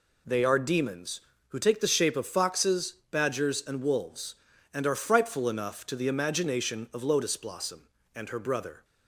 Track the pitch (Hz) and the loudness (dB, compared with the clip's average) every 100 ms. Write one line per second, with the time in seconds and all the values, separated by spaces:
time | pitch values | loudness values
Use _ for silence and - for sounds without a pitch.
0 | _ _ - 123 127 135 127 175 127 87 | _ _ 0 2 6 4 4 2 0 -4
1 | 90 - _ _ _ 135 208 220 208 - | -10 -12 _ _ _ 2 2 4 2 4
2 | 160 139 - 185 185 180 190 185 - - | 4 2 -2 2 2 2 0 0 -2 -12
3 | _ 151 151 127 147 135 - 135 139 127 | _ 0 0 2 0 0 -4 -2 0 0
4 | 82 - - - _ _ _ 143 139 135 | -2 -10 -12 -14 _ _ _ -2 0 -2
5 | - 226 226 139 123 107 101 - - 127 | 4 4 4 0 0 0 -4 -8 -10 -2
6 | 127 135 151 156 170 127 - 110 117 123 | -2 0 0 0 0 0 -2 -6 -8 -6
7 | 131 147 117 - 107 87 - 82 _ _ | 2 2 2 -6 -6 -8 -10 -10 _ _
8 | _ 117 107 120 107 123 92 76 _ _ | _ -12 -8 -6 -2 -2 -4 -14 _ _